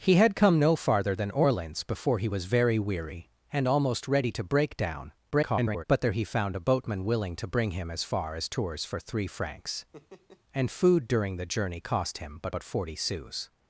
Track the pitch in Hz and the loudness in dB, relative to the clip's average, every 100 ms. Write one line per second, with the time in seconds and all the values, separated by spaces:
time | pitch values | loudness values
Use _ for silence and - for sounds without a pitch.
0 | - 180 220 - 208 165 147 165 - 107 | 6 6 6 6 6 6 6 4 4 2
1 | 98 95 101 135 147 101 82 78 - 92 | 2 0 0 2 2 2 -4 -8 -6 -2
2 | 151 113 107 98 90 120 120 113 101 90 | 0 0 0 -2 0 2 4 2 0 -2
3 | 80 87 - _ _ 143 127 143 139 117 | -4 -10 -14 _ _ -2 2 2 2 -2
4 | - 139 123 - 92 143 147 - 92 76 | 0 0 0 -4 0 0 0 -2 -4 -4
5 | 67 _ _ 147 151 113 113 107 - 165 | -12 _ _ 0 2 2 2 -2 0 2
6 | 120 98 104 117 98 90 87 131 - 98 | 2 0 -2 -2 -2 -2 0 0 0 -4
7 | 95 117 95 82 90 123 110 87 85 82 | 0 0 -2 -6 -4 -2 0 -2 -6 -6
8 | - 101 80 80 - - 95 76 - 92 | -4 -4 -4 -6 -6 -4 -4 -6 -6 -8
9 | - 110 95 - 85 67 - - - 151 | -6 -4 -4 -6 -8 -8 -10 -10 -12 -20
10 | _ 190 _ - _ 135 123 - 180 175 | _ -20 _ -20 _ -2 -2 2 4 4
11 | 120 117 98 90 90 - 98 85 - 110 | 2 0 0 -4 -4 -2 -2 -4 -4 -2
12 | 85 - 76 78 95 90 - 107 82 78 | -2 -8 -14 -10 -6 -6 -4 -6 -4 -6
13 | - 90 57 - - _ | -6 -6 -8 -12 -12 _